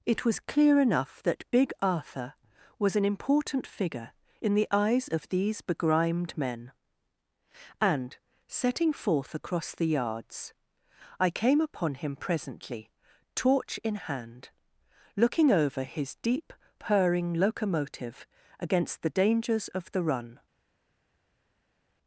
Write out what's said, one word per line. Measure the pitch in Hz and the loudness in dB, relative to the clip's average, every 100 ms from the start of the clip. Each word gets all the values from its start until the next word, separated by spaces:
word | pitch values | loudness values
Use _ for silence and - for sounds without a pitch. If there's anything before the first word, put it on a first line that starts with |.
It | - 226 | 0 0
was | 240 - | 0 -2
clear | - 294 294 285 | -2 4 6 6
enough | 262 143 139 - | 6 2 0 -4
that | - - - | -2 -2 2
Big | 240 269 - | 2 2 0
Arthur | 196 170 - 139 127 - _ _ - _ | 0 0 -4 -8 -8 -12 _ _ -20 _
was | 196 | 0
an | 202 | 2
important | 202 202 - 294 - 269 - | 0 0 2 0 2 -6 -6
figure | - 180 120 117 _ _ _ | -4 -4 -4 -12 _ _ _
in | 208 | 0
the | 202 214 | 2 2
eyes | 202 208 254 - | 2 2 0 0
of | 160 - | -6 -2
these | 185 202 214 | -2 0 -4
begrimed | - 165 160 156 165 170 175 - | -4 -2 2 2 2 0 -4 -4
men, | 131 117 120 _ _ _ _ _ _ _ _ - - - | -4 -4 -12 _ _ _ _ _ _ _ _ -20 -20 -2
and, | 202 143 127 - _ _ _ | 0 0 -4 -12 _ _ _
setting | - 247 247 330 | -2 -2 0 -2
forth | 294 - 151 - | 0 0 0 -2
across | - - 175 - | -10 -4 -6 -6
the | - 165 | -4 0
yards, | 151 117 110 - - - _ _ _ _ _ - - | 0 -2 -6 -10 -16 -16 _ _ _ _ _ -20 -2
I | 180 | -2
came | - 233 294 | 2 2 2
upon | 320 - 160 | 0 -2 -4
him | 135 147 | -2 -6
presently, | 139 - 165 - 92 - 117 - _ _ _ _ | -6 -4 -4 -4 -14 -10 -10 -10 _ _ _ _
torch | - 254 269 - - | -2 2 2 -2 -6
in | 226 | -6
hand, | 208 - 135 117 127 - _ _ _ _ _ _ - | -6 -6 -6 -8 -16 -20 _ _ _ _ _ _ 0
looking | 233 - 302 | 0 4 4
over | 185 147 135 | 6 2 -2
his | 135 - 139 - | -6 -6 -6 -4
deep, | 233 247 _ - _ _ | -2 -2 _ -20 _ _
purring | - 202 185 175 175 | 0 2 4 2 0
locomotive | 165 196 - 202 165 143 - 120 - - _ _ - | 0 0 0 -2 -2 -2 -8 -10 -10 -20 _ _ -12
against | 165 180 156 - | 0 0 0 -4
the | 165 185 | -2 2
dangers | 202 226 220 220 - | 2 2 0 -4 -4
of | 190 - | -10 -6
the | 190 | -2
run. | 165 127 117 120 _ _ _ _ _ _ _ _ _ _ _ _ _ _ _ _ | -2 -2 -6 -18 _ _ _ _ _ _ _ _ _ _ _ _ _ _ _ _